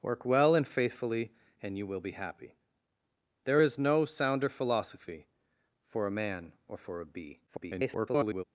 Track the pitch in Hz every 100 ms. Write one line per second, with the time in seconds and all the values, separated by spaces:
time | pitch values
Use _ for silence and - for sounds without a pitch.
0 | - 120 123 131 151 165 135 - 120 -
1 | 120 113 117 _ _ _ 104 98 101 95
2 | 92 87 92 - 62 _ _ _ _ _
3 | _ _ _ _ - 147 156 139 139 151
4 | 151 - 135 135 139 - 127 117 - -
5 | - 80 _ _ _ _ _ _ _ 113
6 | 101 104 107 92 85 _ - 107 - 87
7 | 80 87 76 - _ - - 95 131 -
8 | 107 143 107 95 90